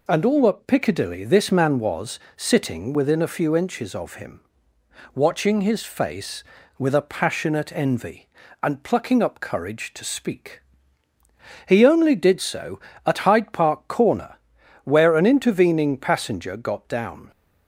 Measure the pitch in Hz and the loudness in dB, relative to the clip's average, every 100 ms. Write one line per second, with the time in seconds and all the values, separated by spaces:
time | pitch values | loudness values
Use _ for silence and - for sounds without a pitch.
0 | - 160 208 294 233 - - 262 233 165 | 0 0 2 4 2 0 0 0 2 -2
1 | 95 90 104 190 - 185 160 131 107 82 | -4 -6 2 2 2 2 2 2 -2 -4
2 | 117 - - - - 240 - 82 104 147 | -10 -14 -18 -12 0 0 0 -8 -4 -2
3 | 135 160 160 - 156 160 185 - - 98 | 0 0 -2 -2 0 0 -2 -6 -10 -8
4 | 82 - - - _ _ _ _ _ - | -12 -14 -18 -20 _ _ _ _ _ -20
5 | - 123 151 165 202 214 196 220 - - | -14 -2 -2 0 0 0 0 -2 -6 -6
6 | 98 85 - - - - _ _ 135 147 | -6 -6 -12 -14 -18 -20 _ _ 0 0
7 | - - 170 - 160 151 147 - 139 120 | -2 -4 -2 -2 -4 -4 -4 -4 -2 -2
8 | 90 - _ _ - - 147 139 - 233 | -6 -16 _ _ -20 -6 -6 -6 -2 -2
9 | - 254 170 - - 95 87 113 - - | 0 0 0 -4 -8 -6 -6 -10 -12 -12
10 | - - - - - - _ _ _ _ | -12 -10 -10 -10 -16 -20 _ _ _ _
11 | _ _ _ _ - - - 190 247 330 | _ _ _ _ -20 -20 2 6 8 6
12 | 320 226 180 185 - - 80 98 - - | 4 4 2 2 -4 -8 -10 -14 -16 -6
13 | - - 190 220 208 - 160 147 _ - | -4 0 2 2 0 0 0 0 _ 0
14 | 226 110 - - _ _ _ - - 147 | 2 0 -6 -20 _ _ _ -16 2 4
15 | 165 160 196 277 240 185 175 160 147 131 | 6 4 4 4 2 2 2 4 0 -2
16 | - 165 - 98 90 107 117 104 _ 120 | -2 -2 -2 -8 -8 -8 -6 -8 _ -8
17 | 107 71 - _ _ _ | -8 -12 -20 _ _ _